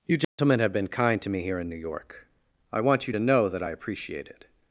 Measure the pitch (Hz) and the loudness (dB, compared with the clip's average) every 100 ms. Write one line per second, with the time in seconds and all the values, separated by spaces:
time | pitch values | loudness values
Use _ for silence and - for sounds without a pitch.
0 | - 170 - - 143 123 110 101 98 - | 0 0 0 2 4 6 4 2 -2 2
1 | 120 110 101 98 90 90 85 82 80 76 | 2 2 -2 -4 -2 -4 -6 -8 -8 -8
2 | - - _ _ _ _ _ 110 127 131 | -12 -20 _ _ _ _ _ -2 2 2
3 | 135 107 117 135 101 90 85 80 - 98 | 0 -2 2 4 2 -2 -6 -6 -8 -8
4 | - 76 69 - - _ _ | -8 -10 -12 -18 -20 _ _